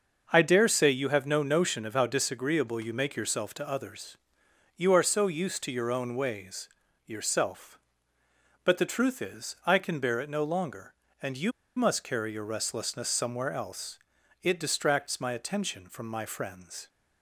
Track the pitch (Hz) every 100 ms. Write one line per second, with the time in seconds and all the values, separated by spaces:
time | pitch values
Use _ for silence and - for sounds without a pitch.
0 | _ _ - 165 160 180 226 - 147 127
1 | 135 143 131 151 139 151 180 - 110 127
2 | 117 135 - 117 131 160 113 117 113 117
3 | 139 - 107 123 104 - 147 135 101 101
4 | - - _ _ _ _ _ - 180 180
5 | 156 214 202 151 185 - - 123 117 127
6 | 123 123 135 104 95 - - _ _ _
7 | - 107 - - 107 - - - _ _
8 | _ _ _ _ _ _ - 180 180 -
9 | 254 240 98 107 - - - 185 190 156
10 | 127 117 147 147 151 175 170 101 - _
11 | _ _ 139 131 196 - _ 254 226 -
12 | - 123 110 107 104 107 - 113 - -
13 | 117 - 123 120 135 151 98 - - -
14 | _ _ _ _ 185 180 151 - 151 143
15 | - - 127 120 - 202 190 101 90 -
16 | 113 113 107 - 110 92 87 - - _
17 | _ _